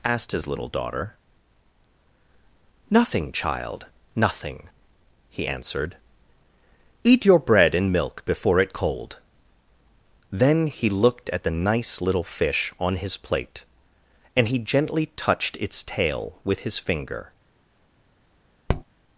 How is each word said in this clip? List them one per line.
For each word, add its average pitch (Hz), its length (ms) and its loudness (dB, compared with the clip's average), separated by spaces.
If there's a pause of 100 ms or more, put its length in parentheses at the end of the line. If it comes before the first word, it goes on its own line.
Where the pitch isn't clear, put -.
asked 120 280 -2
his 80 160 -4
little 64 220 -6
daughter. 64 460 -6 (1700)
"Nothing, 202 420 2
child, 62 540 -6 (300)
nothing," 95 520 -2 (640)
he - 180 -6
answered; - 520 -6 (1040)
"eat 247 220 6
your 185 140 8
bread 95 360 6
and 95 160 2
milk 80 340 -2
before 90 360 2
it 95 120 0
cold." 64 500 -4 (1120)
Then 147 380 2
he 123 200 -2
looked 101 420 2
at 90 120 -6
the 90 80 -2
nice 101 500 -2
little 90 220 0
fish - 560 -4
on 90 180 0
his 92 200 -4
plate, - 480 -6 (720)
and 117 140 2
he 127 100 -2
gently 147 480 -2
touched - 500 -4
its - 260 -4
tail 69 600 -4
with 95 180 -2
his - 180 -2
finger. 67 540 -6 (1800)